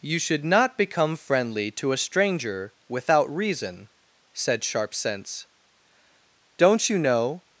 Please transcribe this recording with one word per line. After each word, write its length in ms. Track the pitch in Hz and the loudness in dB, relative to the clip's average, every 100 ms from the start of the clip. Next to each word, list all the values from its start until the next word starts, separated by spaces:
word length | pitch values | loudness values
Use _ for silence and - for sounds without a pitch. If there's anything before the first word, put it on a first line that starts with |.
You 140 | 147 165 | -2 -4
should 260 | - 156 | 0 -2
not 360 | 156 196 254 - | 4 4 4 0
become 360 | 202 - 156 | -2 2 0
friendly 540 | 160 - 135 120 107 104 | 0 0 0 0 -2 -4
to 180 | - 131 | -4 -2
a 60 | 131 | -2
stranger 760 | - 185 202 175 120 95 98 _ _ | -2 0 0 0 -4 -8 -10 _ _
without 420 | 123 - 156 135 | -6 4 4 4
reason," 600 | 151 214 143 101 90 107 _ _ _ _ | -2 -4 -4 -6 -10 -20 _ _ _ _
said 300 | - - 117 | -6 -2 -2
Sharp 320 | - 113 107 | -2 -4 -4
sense." 500 | - 117 101 101 - - _ _ _ _ _ _ _ _ _ _ - | -4 -6 -6 -10 -14 -16 _ _ _ _ _ _ _ _ _ _ 4
Don't 320 | 175 220 - | 6 6 2
you 80 | 202 | 0
know 460 | 143 120 120 175 _ _ | 2 2 0 -4 _ _